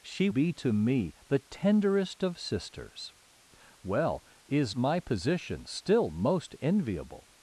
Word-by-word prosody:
She 190 +1 0
be 170 -2 +2
to 130 -5 -1
me 105 - +2
the 140 -1 +3
tenderest 200 -1 +2
of 175 -2 -1
sisters! - - -7 0.7
Well, - - -1 0.2
is 140 -7 +1
my 135 +8 +2
position 130 - -2
still - - +2
most 150 - 0
enviable? 160 - -2
145 Hz, 120 wpm, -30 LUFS, 120-185 Hz, 0.7 s, the